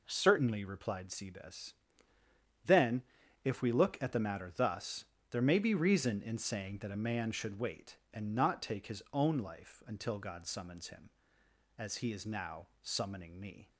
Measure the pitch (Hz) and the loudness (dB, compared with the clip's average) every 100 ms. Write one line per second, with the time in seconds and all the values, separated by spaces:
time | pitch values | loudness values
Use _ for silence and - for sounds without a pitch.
0 | - - 190 190 123 104 98 98 - 95 | -6 4 6 6 4 0 -6 -6 -4 -4
1 | 92 - 98 92 - - - - _ _ | -6 -10 -10 -12 -14 -14 -16 -18 _ _
2 | _ _ _ _ _ _ - 180 120 123 | _ _ _ _ _ _ 8 8 8 2
3 | - _ _ _ 135 127 123 120 190 - | -4 _ _ _ -2 2 2 6 4 2
4 | 127 120 104 98 92 - 123 85 - - | -2 0 0 -4 -6 0 0 0 -8 -10
5 | - _ _ 120 127 185 220 202 170 196 | -12 _ _ 2 4 4 4 2 4 4
6 | 127 101 110 113 - 107 95 101 104 101 | 4 -2 -2 -4 -4 -4 -6 -6 -6 -2
7 | 113 117 113 - 110 98 117 80 - - | 0 0 -2 -2 -6 -4 -4 -4 -18 -20
8 | _ 110 107 110 156 - - 104 - 104 | _ -6 -2 2 2 2 -6 -6 -6 -10
9 | - 139 151 147 92 82 - - - 104 | -4 0 2 2 -4 -10 -16 -20 -12 -6
10 | - 104 98 87 87 - 90 87 - - | -4 -4 -6 -8 -8 -8 -8 -12 -14 -16
11 | - _ _ _ _ _ _ - 107 - | -20 _ _ _ _ _ _ -10 -8 -4
12 | 120 101 107 107 87 80 85 _ - - | -4 -4 -4 -6 -6 -10 -14 _ -6 -4
13 | 98 98 82 90 101 - - | -4 -6 -12 -12 -12 -12 -20